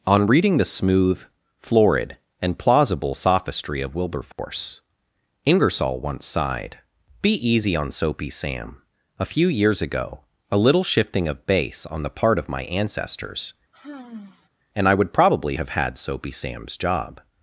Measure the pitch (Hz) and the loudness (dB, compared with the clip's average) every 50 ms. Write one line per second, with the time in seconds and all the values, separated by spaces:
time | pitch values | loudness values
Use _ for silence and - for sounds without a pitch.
0 | _ 95 98 104 101 98 123 160 180 202 185 127 92 - - - 95 95 95 95 | _ 4 4 4 6 6 4 4 4 4 2 2 2 0 0 0 2 4 4 4
1 | 92 92 92 - - _ _ _ _ _ _ _ - - 117 110 107 98 76 64 | 4 2 0 -2 -6 _ _ _ _ _ _ _ -4 2 4 6 6 6 4 2
2 | 57 - - _ _ _ _ _ - 90 85 - - 127 120 143 147 - 92 69 | -2 -4 -10 _ _ _ _ _ -2 -2 -2 0 4 4 6 6 4 2 0 -2
3 | 73 69 67 - - 110 92 92 - - 71 - - - 76 67 69 69 67 85 | -2 -6 -6 0 2 2 2 2 0 -4 -8 -8 -6 -6 -4 -4 -4 -4 -4 -4
4 | 90 85 76 69 - _ - - - - - - - - - - _ _ _ _ | -4 -4 -6 -8 -10 _ -10 -10 -10 -8 -6 -6 -6 -6 -8 -10 _ _ _ _
5 | _ _ _ _ _ _ _ _ _ 139 170 190 147 90 - - 73 65 65 64 | _ _ _ _ _ _ _ _ _ 2 4 4 4 2 2 0 -2 -2 -2 -4
6 | 65 73 69 - - - - 82 73 67 65 58 50 - - - _ _ _ _ | -6 -6 -6 -4 -4 -2 -2 0 -2 -2 -4 -6 -8 -12 -16 -20 _ _ _ _
7 | _ _ - _ - 208 220 - 120 120 117 113 104 104 85 78 73 67 - - | _ _ -12 _ 0 0 0 0 0 2 2 2 2 0 0 0 -2 -4 -2 -2
8 | 82 78 73 - 76 69 - - - 73 64 60 55 55 64 - _ _ _ _ | -2 -2 -2 -4 -8 -8 -6 -6 -6 -6 -6 -8 -10 -12 -14 -18 _ _ _ _
9 | _ _ _ - 147 - - 151 170 185 151 107 101 107 104 - - 69 - 65 | _ _ _ -8 -6 -4 0 0 0 2 2 4 4 4 4 2 -2 -2 -2 -6
10 | 65 - 52 - _ _ _ _ _ _ 101 101 107 127 160 180 185 - - 120 | -6 -6 -12 -18 _ _ _ _ _ _ 0 4 4 6 4 4 2 2 0 0
11 | 107 - - 101 87 78 71 - _ - 98 90 67 60 - - - - 80 80 | 0 0 -2 -2 -2 -2 -4 -4 _ 0 2 2 0 -2 -6 -8 -8 -6 -6 -6
12 | 73 69 - - - 113 110 85 71 - 69 67 62 - 85 95 107 104 - - | -6 -6 -4 0 0 2 2 0 -2 -4 -8 -8 -6 -4 -4 -4 -2 -2 -4 -6
13 | - - - - - - - - - - - _ _ _ _ _ - 285 285 269 | -6 -8 -8 -10 -10 -10 -6 -6 -6 -6 -8 _ _ _ _ _ -18 -16 -16 -16
14 | 247 240 233 214 202 196 185 _ _ _ _ _ _ _ _ 107 98 95 98 95 | -16 -16 -16 -16 -16 -18 _ _ _ _ _ _ _ _ _ 0 2 4 4 4
15 | 101 95 - - 170 196 151 80 - 73 71 80 73 67 - - 69 64 64 - | 2 2 4 4 4 4 4 2 -2 -4 -2 -4 -4 -4 -2 -2 -2 -2 -4 -6
16 | - - 69 67 - 69 67 - - 65 60 58 55 - - - - 87 92 78 | -6 -6 -6 -6 -8 -8 -8 -6 -6 -6 -8 -10 -12 -14 -10 -4 -2 -2 -2 -2
17 | 55 - - - _ _ _ _ | -4 -8 -14 -20 _ _ _ _